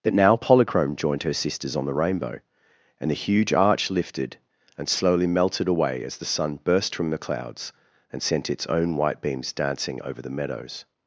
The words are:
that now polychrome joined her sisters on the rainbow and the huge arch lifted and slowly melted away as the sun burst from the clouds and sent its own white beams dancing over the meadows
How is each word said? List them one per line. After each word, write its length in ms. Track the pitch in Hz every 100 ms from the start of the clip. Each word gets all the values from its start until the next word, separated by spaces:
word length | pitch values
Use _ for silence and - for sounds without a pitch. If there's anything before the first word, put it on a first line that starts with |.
that 100 | 110
now 220 | 98 98
polychrome 640 | 117 - 127 117 92 71 73
joined 280 | 78 71
her 100 | 80
sisters 420 | 71 76 - 73 69
on 100 | 67
the 80 |
rainbow 460 | 71 85 92 62 57 _ _ _ _ _ _
and 100 | 78
the 40 |
huge 380 | 71 - 101 104
arch 380 | 73 101 - -
lifted 460 | 92 85 - 65 - _ _ _ -
and 120 | 73
slowly 380 | - 92 90 87
melted 420 | 90 92 - 92
away 360 | 85 71 64
as 140 | 62 -
the 60 |
sun 360 | - - 78 73
burst 300 | - 92 101
from 160 | - 82
the 80 | 78
clouds 540 | - 65 62 55 - _ _ _ _
and 100 | 67
sent 260 | - 78 69
its 180 | 71 -
own 300 | 80 85 76
white 240 | 76 -
beams 320 | 78 65 65
dancing 480 | - 69 69 - 65
over 200 | - 60
the 80 | 65
meadows 540 | 69 69 60 62 - - _